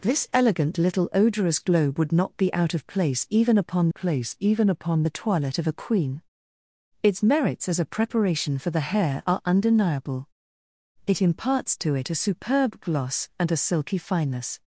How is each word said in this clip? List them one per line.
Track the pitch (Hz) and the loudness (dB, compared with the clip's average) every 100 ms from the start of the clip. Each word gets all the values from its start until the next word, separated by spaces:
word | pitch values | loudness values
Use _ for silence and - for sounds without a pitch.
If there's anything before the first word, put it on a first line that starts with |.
This | 190 285 - | 0 -2 0
elegant | 254 247 175 147 - | 2 2 2 0 0
little | 175 185 175 | 0 0 0
odorous | 190 226 214 180 156 | 2 2 2 0 0
globe | - 170 147 143 | 2 2 2 0
would | 156 | 2
not | 165 190 - | 2 0 -2
be | 185 | -2
out | 175 170 | 0 0
of | 165 - | -2 -4
place | 196 160 127 - | -2 0 -2 0
even | 220 233 214 | 0 4 2
upon | - 180 165 | 2 0 0
place | - 180 139 120 - | 0 -2 -2 -4 -4
even | 202 214 208 | -2 2 2
upon | 175 170 160 | 0 -2 0
the | 156 | 0
toilette | - 226 175 139 151 | -2 -2 -2 -2 -2
of | 160 | -4
a | |
queen. | - - 214 135 143 _ _ _ _ _ _ _ _ | -6 -2 0 0 -6 _ _ _ _ _ _ _ _
Its | 208 185 | 0 2
merits | 214 302 220 127 - | 2 2 0 -2 -4
as | 170 | -2
a | |
preparation | 165 - 220 233 202 156 - 139 | -2 -2 -2 0 0 0 -2 -2
for | 180 | -2
the | 156 | -2
hair | 143 208 160 135 - | -2 0 0 -2 -2
are | 185 | -2
undeniable | - 185 226 226 190 143 143 131 139 _ _ _ _ _ _ _ - | 2 2 4 2 2 0 -2 -6 -8 _ _ _ _ _ _ _ -2
it | 190 | 2
imparts | 180 170 254 269 - - | 2 0 -2 -2 -2 -4
to | 156 | -2
it | 139 127 | -2 -2
a | |
superb | 165 - 180 - 277 262 - | -4 -4 -4 -2 0 0 -4
gloss | - 151 131 - - _ | -4 -2 -2 -6 -10 _
and | 170 | -2
a | 160 | -2
silky | - 165 143 190 | 0 -2 -2 -6
fineness. | - 180 143 123 123 - _ | -2 -2 0 -4 -8 -14 _